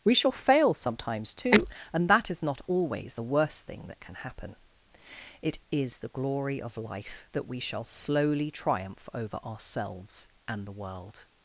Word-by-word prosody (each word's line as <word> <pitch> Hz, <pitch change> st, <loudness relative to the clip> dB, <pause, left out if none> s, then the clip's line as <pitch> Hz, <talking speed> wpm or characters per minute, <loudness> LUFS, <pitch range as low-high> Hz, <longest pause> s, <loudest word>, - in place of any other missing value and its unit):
We 215 Hz, -, +6 dB
shall 260 Hz, +2 st, +6 dB
fail 270 Hz, -, +5 dB
sometimes, 115 Hz, -6 st, -1 dB
too, 230 Hz, -4 st, +5 dB, 0.3 s
and 170 Hz, +2 st, 0 dB
that 210 Hz, +3 st, +5 dB
is 180 Hz, -, 0 dB
not 145 Hz, -4 st, -4 dB
always 175 Hz, -9 st, 0 dB
the 115 Hz, -, -2 dB
worst 150 Hz, +5 st, +1 dB
thing -, -, -14 dB
that -, -, -17 dB
can -, -, -18 dB
happen. -, -, -13 dB, 0.9 s
It 155 Hz, -1 st, -3 dB
is 135 Hz, -6 st, +2 dB
the -, -, -11 dB
glory 140 Hz, +1 st, -4 dB
of 120 Hz, -1 st, -12 dB
life 105 Hz, -3 st, -11 dB
that -, -, -5 dB
we 125 Hz, 0 st, -9 dB
shall 115 Hz, -2 st, -4 dB
slowly 145 Hz, +4 st, +4 dB
triumph 95 Hz, -9 st, -4 dB
over 115 Hz, -4 st, -7 dB
ourselves 105 Hz, -3 st, -1 dB, 0.2 s
and 105 Hz, -3 st, -7 dB
the 100 Hz, -, -13 dB
world. 95 Hz, 0 st, -13 dB
130 Hz, 170 wpm, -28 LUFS, 110-155 Hz, 0.9 s, We